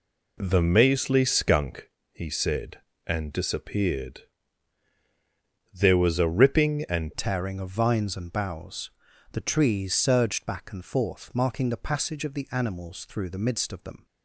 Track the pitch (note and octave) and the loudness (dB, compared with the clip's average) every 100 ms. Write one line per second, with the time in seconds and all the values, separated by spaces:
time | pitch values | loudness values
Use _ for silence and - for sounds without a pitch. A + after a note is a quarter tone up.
0 | _ _ _ - F#2+ F#2 E2+ F#2+ C3+ C3+ | _ _ _ -8 2 4 6 6 6 4
1 | - C3+ C3 - - D#2 C#2 - - _ | 2 2 2 0 4 2 2 -10 -20 _
2 | _ - E2 - E2+ D2 A1+ - _ _ | _ -8 -6 -2 -2 -2 -4 -16 _ _
3 | - E2 D2+ F#2 - D#2+ - G#2 F#2+ C#2 | -4 -4 -2 -4 -4 -6 -4 0 0 0
4 | C2 - _ _ _ _ _ _ _ _ | -6 -12 _ _ _ _ _ _ _ _
5 | _ _ _ _ _ _ _ F#2 G2 F#2 | _ _ _ _ _ _ _ 2 4 6
6 | F2+ E2 E2 E2+ C3 - D3+ D3 - E2+ | 4 4 0 6 6 6 0 -2 -2 -2
7 | D#2+ - A#2 F#2+ F#2+ G2 F#2 F#2+ A#2 A#2 | -2 -4 -4 -2 -4 -6 -6 0 2 2
8 | G#2 F2 F2 G#2+ G2 D#2+ F2 - - _ | -2 -6 -6 -4 -4 -6 -10 -12 -14 _
9 | _ _ - A2 - D#3 C#3 G2+ F#2+ - | _ _ -10 -6 -2 2 2 2 -2 -2
10 | - B2+ A2+ - - G2 - F#2+ - C3+ | 2 2 2 -2 -6 -8 -8 -12 -4 -2
11 | G2+ - - A#2+ B2+ - B2+ A#2 - B2+ | -2 -6 -6 -2 -2 0 -2 -2 -4 -4
12 | - D3+ D3+ C#3+ C3+ B2+ A#2+ F2 E2+ - | -4 -4 -6 -6 -6 -2 -2 -4 -10 -12
13 | - - F#2 F#2 A2+ A#2+ - F#2+ - - | -8 -6 -4 -2 -2 -2 -6 -8 -12 -16
14 | _ _ | _ _